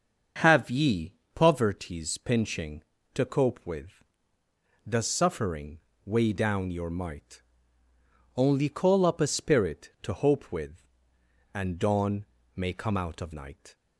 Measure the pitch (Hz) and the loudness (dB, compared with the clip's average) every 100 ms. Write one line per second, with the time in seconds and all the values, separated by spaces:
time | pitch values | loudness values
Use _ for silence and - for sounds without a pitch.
0 | _ _ _ - 165 151 - 123 151 90 | _ _ _ 2 6 6 4 0 2 0
1 | 80 _ _ - 165 151 110 95 - 85 | -4 _ _ 4 4 6 0 -2 -10 -10
2 | 78 - - 120 107 - 80 76 _ _ | -8 -8 -2 -2 0 -6 -8 -12 _ _
3 | _ - 127 - 131 - - 78 82 _ | _ -6 -2 0 0 -2 -10 -10 -10 _
4 | _ _ _ _ _ _ _ _ - 117 | _ _ _ _ _ _ _ _ -4 -2
5 | 110 - 175 - 104 78 73 78 _ _ | -2 0 0 0 -4 -4 -10 -16 _ _
6 | - 113 113 92 110 101 92 87 85 85 | -2 2 2 2 0 0 -2 -4 -6 -6
7 | 87 73 _ - _ _ _ _ _ _ | -6 -10 _ -20 _ _ _ _ _ _
8 | _ _ _ - 139 139 143 - 185 196 | _ _ _ 0 2 2 0 2 4 4
9 | 175 - 147 - - 139 90 71 - _ | 4 2 -2 -2 2 2 2 -4 -16 _
10 | - 101 143 143 - 85 73 78 _ _ | -10 0 2 2 -2 -8 -8 -14 _ _
11 | _ _ _ _ _ 104 95 87 104 101 | _ _ _ _ _ -6 -4 0 2 2
12 | 101 101 - _ _ - 90 90 110 98 | 2 -2 -8 _ _ -6 -6 -4 -4 -2
13 | 87 - 80 76 69 - - _ _ | -4 -8 -10 -10 -14 -18 -20 _ _